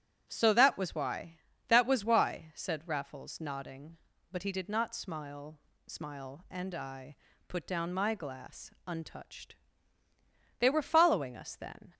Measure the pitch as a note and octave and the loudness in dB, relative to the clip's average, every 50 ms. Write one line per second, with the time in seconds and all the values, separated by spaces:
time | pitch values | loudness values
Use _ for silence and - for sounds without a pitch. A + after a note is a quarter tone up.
0 | _ _ _ _ _ _ - - - A3 G3+ A3 C4 C#4+ - - F#3+ - - D#3 | _ _ _ _ _ _ -2 4 4 6 8 8 8 6 6 2 -4 -2 -2 -2
1 | C#3+ B2+ A2 E2 - E3 E3 _ _ _ _ _ _ - A3+ B3 A#3+ A#3 C4+ G#3+ | -2 -2 -2 -4 -6 -10 -16 _ _ _ _ _ _ 4 4 6 6 6 2 2
2 | G3 A3+ A#3 G#3 D3+ A#2+ - - D#3+ D#3+ - - - - E3 D3 E3 F3 D#3 C#3+ | 4 4 4 4 4 4 0 -6 -10 -16 -14 -8 -4 -4 -4 -4 -2 -4 -4 -4
3 | C#3+ - - C#3 C3+ - - - D#3+ D3+ C#3 C#3 C3+ C3+ C3+ C3+ C#3+ D#3 E3 _ | -4 -6 -10 -12 -10 -12 -10 -8 -6 -6 -6 -6 -8 -10 -12 -12 -14 -16 -18 _
4 | _ _ _ _ _ _ - F3+ F3 G3+ F3 F#3 F3 F#3+ G#3 A3 A#3 - - - | _ _ _ _ _ _ -8 -4 -4 -2 -4 -4 -4 -2 0 0 0 -2 -4 -10
5 | - - E3 D#3 D3+ C#3+ C#3+ C#3+ C#3+ D3+ D#3 _ _ _ _ _ _ - - - | -6 -6 -6 -6 -6 -6 -8 -8 -10 -12 -14 _ _ _ _ _ _ -16 -10 -8
6 | E3+ D3+ C#3+ C#3 C3+ C3 C#3+ E3 - - - F3+ F3+ F#3+ F3+ D3 C3+ C3+ C3+ C3+ | -8 -8 -6 -8 -8 -10 -12 -14 -16 -8 -6 -4 -4 -2 -4 -4 -6 -6 -8 -10
7 | C3 C#3 C#3+ _ _ _ _ _ _ _ - F3 - - F#3 E3+ E3+ F3 F3+ F#3+ | -10 -14 -16 _ _ _ _ _ _ _ -4 -4 -2 0 -2 0 0 0 0 0
8 | G3+ A3 A3 F#3+ D#3+ C#3 C3 C3 B2+ - - - - - - _ _ - E3+ E3 | 0 0 0 -2 -4 -6 -6 -8 -12 -14 -14 -16 -16 -16 -18 _ _ -6 -4 -4
9 | D#3 - - - - _ - - - _ - _ _ _ _ _ _ _ _ _ | -6 -8 -10 -12 -14 _ -14 -16 -16 _ -20 _ _ _ _ _ _ _ _ _
10 | _ _ _ _ _ _ _ _ _ _ _ _ A#3+ B3+ C#4 D#4 - - - D#4+ | _ _ _ _ _ _ _ _ _ _ _ _ 4 4 4 4 0 6 6 8
11 | E4+ E4+ A#3 E3 C#3 B2+ B2 - - - - _ - - - - - F3 E3+ | 8 8 6 4 0 -4 -6 -10 -12 -12 -12 _ -10 -12 -10 -14 -18 -18 -20